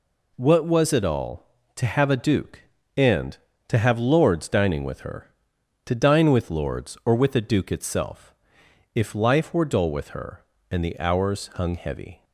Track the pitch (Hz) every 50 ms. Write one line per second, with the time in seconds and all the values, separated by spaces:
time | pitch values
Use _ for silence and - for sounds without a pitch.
0 | _ _ _ _ _ _ _ - 123 143 165 165 143 135 165 165 160 156 156 123
1 | 98 85 76 69 64 60 62 - _ _ _ _ _ _ _ - 123 107 - 147
2 | 143 139 139 120 - 151 143 95 - - - - _ _ _ _ _ _ _ -
3 | 135 127 101 76 65 67 - _ _ _ _ _ _ - - 117 101 127 117 117
4 | 120 123 151 170 160 113 87 78 - - - 104 101 98 82 71 69 67 - -
5 | - - - - - _ _ _ _ _ _ _ _ _ _ _ _ - 127 113
6 | 131 143 147 160 165 151 135 117 - - 82 78 73 69 64 62 65 - - -
7 | _ 117 117 117 135 139 - 120 107 - 113 98 90 - 90 80 - - - 87
8 | 71 - - - - - _ _ _ _ _ _ _ _ _ _ _ _ _ 120
9 | 107 - - 107 107 117 131 156 151 - - 170 165 139 - 101 87 80 73 71
10 | - - - 65 60 - - - _ _ _ _ _ _ 92 87 85 85 - -
11 | 80 87 90 92 98 98 101 - - - - - 90 87 87 85 - - 67 52
12 | - - 90 _ _ _